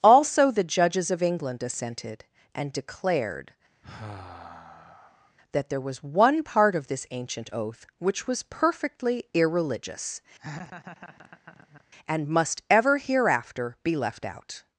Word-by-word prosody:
Also 280 +5 +9
the 215 -6 +1
judges 175 +2 +1
of 180 -1 -2
England 160 -9 -2
assented, 120 -2 -7 0.3
and 145 -1 -6
declared, - - -4 2.0
that 145 -1 -2
there 135 -2 -3
was 130 0 -9
one 225 - +4
part 210 - +4
of 145 -6 -4
this 135 -1 -6
ancient 125 -2 -8
oath 110 0 -7
which 195 +7 -2
was 255 -1 -2
perfectly 290 -7 -2
irreligious, 165 -3 -1 1.9
and 155 -2 -2
must 165 -1 +1
ever 275 +6 +7
hereafter 210 - 0
be 165 0 0
left 130 -5 -4
out! - - -11
165 Hz, 115 wpm, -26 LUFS, -, 2.0 s, Also